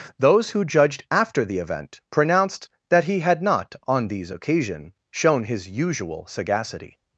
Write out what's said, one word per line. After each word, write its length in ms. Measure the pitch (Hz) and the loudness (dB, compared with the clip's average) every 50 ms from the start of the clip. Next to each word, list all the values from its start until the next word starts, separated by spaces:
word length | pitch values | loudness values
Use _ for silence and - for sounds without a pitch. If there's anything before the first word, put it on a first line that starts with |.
| - - _ | -20 -20 _
Those 320 | - 127 139 185 220 226 - | 2 4 6 6 4 2 0
who 160 | - 208 196 | -2 -2 -2
judged 380 | 147 - 151 143 151 139 - - _ | 2 4 4 4 4 0 -8 -6 _
after 340 | 151 190 226 - - 147 117 | 0 0 0 0 -2 -2 -2
the 140 | 95 98 92 | -2 -2 -4
event 420 | 87 80 82 73 73 - - - _ _ | -4 -4 -6 -8 -8 -14 -18 -20 _ _
pronounced 600 | - 151 151 160 175 185 196 190 - - - _ _ _ _ _ | 0 0 2 4 4 2 2 0 -4 -12 -16 _ _ _ _ _
that 140 | 175 175 156 | 4 4 4
he 160 | 160 202 185 | 2 -2 0
had 240 | 156 180 175 160 180 | 2 2 2 2 2
not, 320 | 208 170 101 95 _ - - _ | 0 0 0 -2 _ -18 -10 _
on 200 | - 131 131 117 | 0 0 0 0
these 240 | 101 104 95 90 85 | -2 -4 -6 -6 -8
occasion, 640 | 90 90 - - 156 170 131 101 85 76 73 80 _ _ _ _ | -10 -8 -2 0 0 0 0 -2 -6 -8 -10 -16 _ _ _ _
shown 320 | - - - 160 151 123 | -6 2 2 4 4 4
his 260 | 110 104 120 101 87 | 0 -4 -6 -6 -6
usual 580 | 98 95 117 165 180 156 - 98 82 80 80 85 | -8 -6 -4 -4 -4 -4 -4 -6 -8 -8 -10 -12
sagacity. 720 | - - - 92 95 101 107 107 - - - - - _ _ _ _ _ | -12 -10 -8 -2 -2 -2 -2 -2 -8 -12 -14 -14 -16 _ _ _ _ _